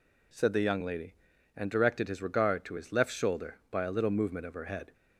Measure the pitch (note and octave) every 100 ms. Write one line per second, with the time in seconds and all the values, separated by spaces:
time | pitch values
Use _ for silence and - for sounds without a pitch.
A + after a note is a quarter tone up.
0 | _ _ _ - A2+ G#2 G#2 G2 F2+ F2
1 | E2+ _ _ _ _ - G2+ A2 A#2+ -
2 | G#2 F#2+ F#2+ A2+ G#2+ F#2 - E2+ E2 A2+
3 | B2+ - G#2+ E2+ D#2+ - _ G2 F#2 G2+
4 | A2 G2+ G#2 F2 E2+ E2+ E2+ F#2+ C#2+ _
5 | _